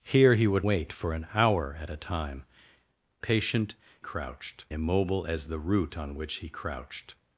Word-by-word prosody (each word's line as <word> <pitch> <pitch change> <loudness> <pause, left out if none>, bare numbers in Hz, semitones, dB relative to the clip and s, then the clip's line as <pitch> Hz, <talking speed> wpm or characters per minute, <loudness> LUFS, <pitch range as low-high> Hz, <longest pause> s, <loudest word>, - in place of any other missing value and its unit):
Here 135 -2 +8
he 110 0 +5
would 100 -1 +2
wait 100 -6 +1
for 85 - -4
an 80 0 -6
hour 100 -11 +4
at 75 - -9
a - - -7
time, 75 -5 -6 0.8
patient 110 -1 +1 0.2
crouched - - -9
immobile 90 +4 0
as 80 -2 -3
the 80 -1 -5
root 90 0 0
on 70 -2 -7
which 75 +1 -4
he - - -9
crouched. - - -9
85 Hz, 165 wpm, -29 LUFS, 80-105 Hz, 0.8 s, Here